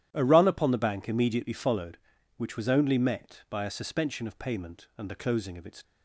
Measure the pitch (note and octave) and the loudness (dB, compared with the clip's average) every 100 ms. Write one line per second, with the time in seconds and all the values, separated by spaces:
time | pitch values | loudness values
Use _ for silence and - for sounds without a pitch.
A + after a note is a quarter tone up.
0 | _ D#3 B2+ D#3+ F#3+ E3+ D3 B2 A2 G2 | _ -2 6 8 8 2 0 2 0 -2
1 | - A2+ A#2+ A#2 A#2 A2+ C3 G#2+ E2+ - | -4 0 2 0 -4 -4 0 -2 -4 -14
2 | _ _ _ _ A#2 - A2 C3+ C#3+ C3 | _ _ _ _ -8 -4 2 2 4 2
3 | B2+ A2 - - - G#2+ G2+ - - - | 0 -2 -10 -20 -10 -6 -6 -8 -6 -4
4 | D3+ - A2+ - C3 A2 E2+ E2+ - - | -4 -6 -10 -8 -6 -6 -8 -14 -20 -14
5 | G2 F#2+ B2+ A#2 F#2+ F2 F2 - - _ | -12 -6 -2 -2 -4 -12 -14 -18 -20 _